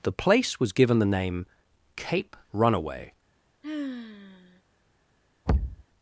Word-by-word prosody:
The - - -1
place 220 +7 +3
was 125 -6 +1
given 120 +4 +5
the 110 - +4
name 95 -2 -1 0.5
Cape - - -4 0.2
Runaway. 105 -7 0
105 Hz, 80 wpm, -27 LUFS, 95-125 Hz, 0.5 s, given